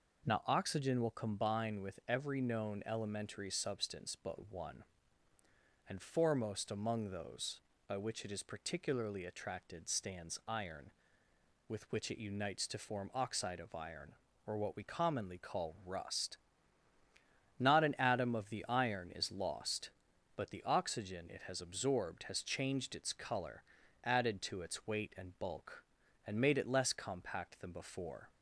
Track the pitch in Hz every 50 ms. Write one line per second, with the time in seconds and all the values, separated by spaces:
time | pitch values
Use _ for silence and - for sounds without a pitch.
0 | _ _ _ _ - 151 110 - - - 131 165 - - - 156 135 135 127 123
1 | 117 113 - - - 110 104 101 113 107 110 113 113 110 107 101 98 98 - -
2 | _ - 120 131 143 143 139 135 127 120 117 110 110 107 104 101 - - 113 113
3 | 110 104 104 107 104 101 - - 101 95 - - - 101 101 - - - - -
4 | - - - _ _ - - - - 101 95 90 80 76 64 58 - _ _ _
5 | _ _ _ _ _ _ _ - _ _ _ _ _ _ _ _ _ - 104 92
6 | - - - 165 165 160 147 131 113 104 98 - - - 107 101 104 113 117 113
7 | 110 98 92 85 78 62 55 - - - - - _ _ _ _ _ - 101 98
8 | 101 110 110 - - 104 101 95 - - - 104 _ - - 175 - - 139 123
9 | 113 107 101 95 87 87 - - - 104 92 90 - - 90 82 82 - - -
10 | - 101 95 90 85 82 - - _ - 113 110 101 85 80 73 65 - _ _
11 | _ _ _ _ _ _ _ _ _ _ _ _ _ _ 110 104 - _ - 110
12 | - - - - 113 101 101 101 104 101 95 - - - - 107 - - 107 101
13 | 98 98 - 127 127 120 - - - 95 90 87 85 - - 82 80 82 80 71
14 | 71 - - - _ _ _ _ _ - 107 107 104 95 - - 101 - - -
15 | 170 170 151 123 104 90 90 87 - - - 98 85 80 80 98 98 90 92 92
16 | - - - - - - - - _ _ _ _ _ _ _ _ _ _ _ _
17 | _ _ _ - _ _ _ _ _ _ _ - 123 135 147 160 156 147 135 -
18 | 131 127 123 123 127 120 120 110 101 - 113 104 - - 120 131 127 117 104 95
19 | 87 87 - 82 - - - 98 95 85 67 55 - - - - - - _ _
20 | _ _ _ _ _ _ - - 104 - - 90 - 120 143 175 180 - - 123
21 | 104 92 92 87 85 92 95 87 - - 92 - - 87 92 95 117 135 139 120
22 | 95 82 87 - - - 113 - - - - - 135 135 139 135 123 - - 87
23 | - - - - - - 120 101 85 69 57 - - - - - - - _ _
24 | - 120 123 127 120 120 104 95 - - - 95 85 - - - _ - 107 107
25 | 107 107 - - 95 90 87 _ - 92 78 76 - - - - _ _ _ _
26 | _ _ _ _ _ - 104 110 127 147 143 135 - 107 127 135 127 - - -
27 | - 113 95 87 - - - 95 85 _ - - - 90 87 - - - - -
28 | 87 80 64 50 - - _ _